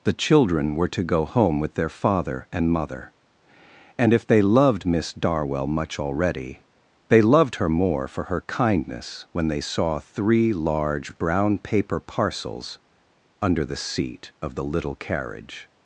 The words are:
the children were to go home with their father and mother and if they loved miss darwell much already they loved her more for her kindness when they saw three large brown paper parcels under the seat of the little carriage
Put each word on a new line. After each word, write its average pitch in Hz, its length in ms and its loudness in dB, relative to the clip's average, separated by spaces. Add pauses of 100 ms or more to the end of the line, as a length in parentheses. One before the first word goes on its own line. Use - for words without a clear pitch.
the 101 100 0
children 85 600 2
were 87 120 0
to 95 160 -4
go 80 220 0
home 82 340 2
with 76 160 -4
their 82 140 -2
father 76 600 -2
and 82 200 0
mother 69 420 -4 (880)
and 113 140 6
if 117 120 2
they 110 160 6
loved 110 420 4
miss 85 300 0
darwell 71 540 -2
much 78 320 -4
already 71 640 -4 (460)
they 113 120 8
loved 127 360 4
her 90 120 0
more 82 380 0
for - 160 -8
her 82 180 -4
kindness 76 920 -4
when 82 160 -2
they 73 140 -2
saw 80 380 -2
three 113 540 0
large 76 680 -2
brown 95 400 0
paper 95 400 -2
parcels - 800 -6 (640)
under 85 200 2
the 69 140 -6
seat - 540 -8 (100)
of 67 140 -8
the 71 100 -6
little 71 300 -4
carriage 60 760 -10 (160)